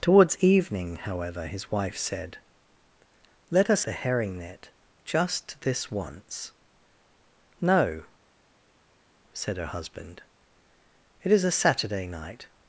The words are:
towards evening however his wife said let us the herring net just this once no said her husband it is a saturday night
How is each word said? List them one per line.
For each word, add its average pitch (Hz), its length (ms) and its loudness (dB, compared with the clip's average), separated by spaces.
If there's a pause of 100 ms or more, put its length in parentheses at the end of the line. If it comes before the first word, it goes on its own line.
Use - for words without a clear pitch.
towards 185 420 6
evening 101 540 4
however 87 480 -6
his 92 260 -8
wife 98 260 -2
said 90 420 -8 (1120)
let 185 180 4
us 214 140 4
the 110 80 -4
herring 113 460 -2
net 85 320 -14 (340)
just - 560 -4
this - 300 -4
once 85 600 -8 (1080)
no 135 440 2 (1300)
said - 240 -6
her 85 100 -6
husband 85 560 -12 (1000)
it 185 80 0
is 202 140 6
a 180 60 2
saturday 101 560 0
night 87 400 -10 (220)